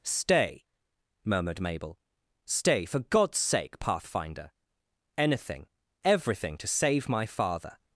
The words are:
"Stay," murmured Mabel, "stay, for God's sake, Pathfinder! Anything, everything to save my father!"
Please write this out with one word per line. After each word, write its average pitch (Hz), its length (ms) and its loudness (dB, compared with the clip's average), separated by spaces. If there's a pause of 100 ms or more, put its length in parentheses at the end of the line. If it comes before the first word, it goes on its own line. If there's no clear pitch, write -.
"Stay," 113 600 2 (580)
murmured 90 380 0
Mabel, 82 380 -4 (460)
"stay, 113 400 2
for - 140 -2
God's 202 380 2
sake, - 420 -2
Pathfinder! 80 720 -4 (680)
Anything, 139 500 0 (360)
everything 113 540 2
to - 100 -8
save 143 420 0
my 110 160 0
father!" 90 520 -4 (180)